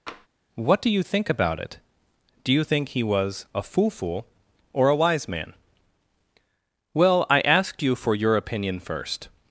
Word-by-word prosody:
"What 165 - +3
do 240 - +1
you 195 -3 +2
think 200 +2 -2
about 80 - 0
it? - - -11 0.6
Do - - -1
you 155 +3 +4
think 145 -2 -1
he 125 - -2
was 100 -2 -1
a 100 - -3
fool 190 - +1
fool, 85 - -7 0.4
or 130 +1 +4
a 145 - +5
wise 160 -2 +2
man?" 85 -4 -7 1.4
"Well, 180 +2 +5
I 140 0 +6
asked 155 +3 +3
you 130 -3 +2
for 115 -3 -1
your 110 +1 +2
opinion 100 -3 -4
first. 90 - -7
130 Hz, 165 wpm, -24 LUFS, 100-165 Hz, 1.4 s, I